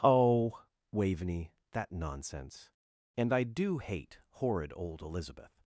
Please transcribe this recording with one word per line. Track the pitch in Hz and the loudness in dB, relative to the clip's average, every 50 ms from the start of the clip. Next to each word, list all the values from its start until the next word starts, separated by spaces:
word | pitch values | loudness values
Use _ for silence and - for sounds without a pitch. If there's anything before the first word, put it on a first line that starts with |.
| - | 8
"Oh, | 135 131 127 123 120 120 117 117 117 - - - _ _ _ _ _ | 8 8 8 6 6 6 4 2 0 -2 -8 -20 _ _ _ _ _
Waveney, | - 104 101 95 92 80 90 90 87 85 82 - _ _ _ _ - | 0 2 2 2 2 0 -2 -4 -4 -4 -6 -10 _ _ _ _ -6
that | 113 101 - | -6 -6 -6
nonsense! | - 87 82 76 69 69 71 - - 73 65 - - - - _ _ _ _ _ _ _ _ _ _ | -6 -6 -6 -6 -6 -8 -10 -10 -10 -10 -12 -12 -16 -20 -20 _ _ _ _ _ _ _ _ _ _
And | - 120 120 | -2 0 2
I | 131 127 | 2 0
do | 127 117 113 156 190 202 180 | 0 -2 -2 -2 0 0 -2
hate | 139 - - 101 80 64 _ - - _ _ | -4 -4 -6 -6 -6 -6 _ -20 -20 _ _
horrid | _ - 135 123 107 87 76 73 - | _ -2 -2 0 0 0 -2 -4 -6
old | - 87 85 80 80 | -8 -6 -8 -8 -10
Elizabeth." | - 80 82 90 80 73 71 - - - _ _ _ _ | -10 -6 -6 -6 -6 -8 -14 -18 -20 -20 _ _ _ _